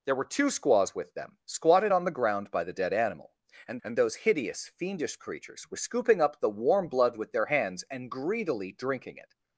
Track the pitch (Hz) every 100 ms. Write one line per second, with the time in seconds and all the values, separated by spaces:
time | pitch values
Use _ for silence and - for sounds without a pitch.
0 | - 131 - - 285 - 147 107 95 92
1 | 80 - - _ - - 160 185 208 185
2 | 180 143 113 101 101 90 85 90 90 98
3 | 113 80 - _ _ - - 120 107 120
4 | 117 - 220 165 98 - - _ 180 190
5 | 123 - - 78 - - - - - 240
6 | 240 196 147 - 113 104 123 196 175 127
7 | 123 110 107 117 107 147 101 92 - 131
8 | 127 131 147 226 185 117 95 - 127 131
9 | 101 69 - _ _